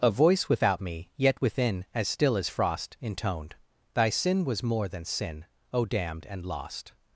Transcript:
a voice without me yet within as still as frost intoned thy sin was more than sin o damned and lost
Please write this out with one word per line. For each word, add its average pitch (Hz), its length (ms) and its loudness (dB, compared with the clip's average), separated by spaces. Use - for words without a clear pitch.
a 123 60 6
voice 156 400 4
without 104 320 2
me 85 340 -6
yet 131 260 2
within 113 520 0
as 110 140 -2
still 135 280 2
as 95 140 -2
frost - 520 -2
intoned 90 520 -4
thy 113 160 4
sin 185 360 0
was 123 180 -2
more 113 240 0
than 85 180 -8
sin 80 400 -6
o 123 140 2
damned 87 400 -4
and 98 180 -8
lost 76 500 -8